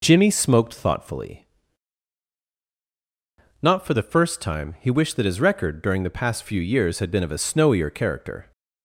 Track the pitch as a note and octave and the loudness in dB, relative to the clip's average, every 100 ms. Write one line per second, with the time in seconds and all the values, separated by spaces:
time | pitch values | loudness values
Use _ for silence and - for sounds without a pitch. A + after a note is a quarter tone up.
0 | - E3+ G#3 - - A#2 A2+ - F#2 - | 6 6 6 2 4 4 2 -4 -4 -4
1 | - C2+ G1+ - _ _ _ _ _ _ | -6 -10 -10 -14 _ _ _ _ _ _
2 | _ _ _ _ _ _ _ _ _ _ | _ _ _ _ _ _ _ _ _ _
3 | _ _ _ _ _ _ D3+ F#3 - B2 | _ _ _ _ _ _ 0 0 0 -2
4 | - E3 E3+ - - D#2 D2+ E2+ B2+ B2+ | 2 0 0 -2 -6 -6 -8 -4 -2 0
5 | D#3 - G2+ F2+ F#3+ - E2 D#2 G2+ F#2+ | 0 0 -2 2 0 0 -4 -4 -2 -2
6 | F#2 - B2 A2 - G2+ E2+ B2+ F2+ - | -2 -4 -4 -4 -6 -4 0 0 0 -2
7 | F#2 G2 E2+ D2+ - D#3 D#3 G2+ D2+ - | -2 -2 -2 -4 -2 2 4 2 0 -2
8 | A2 C#2 - G1+ - _ _ _ | -4 -4 -10 -14 -16 _ _ _